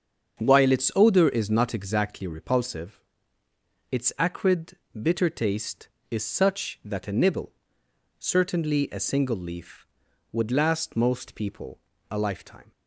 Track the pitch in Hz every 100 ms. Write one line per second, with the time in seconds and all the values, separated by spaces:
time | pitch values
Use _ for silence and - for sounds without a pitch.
0 | _ _ _ _ 117 135 135 131 - -
1 | 220 185 160 117 101 110 120 104 95 107
2 | 104 - 92 78 - 127 120 82 90 _
3 | _ _ _ _ _ _ _ _ _ 123
4 | - - 175 - 190 180 165 - _ 110
5 | 131 175 175 - 110 101 - - - _
6 | _ 113 - - 196 190 - - 104 98
7 | - 101 185 123 73 _ _ _ _ _
8 | _ _ - 180 180 175 151 147 143 -
9 | - 139 131 104 87 87 - - _ _
10 | _ _ _ 110 110 131 156 160 - 113
11 | 120 127 - - 101 - 65 - _ _
12 | _ 104 104 95 - - - _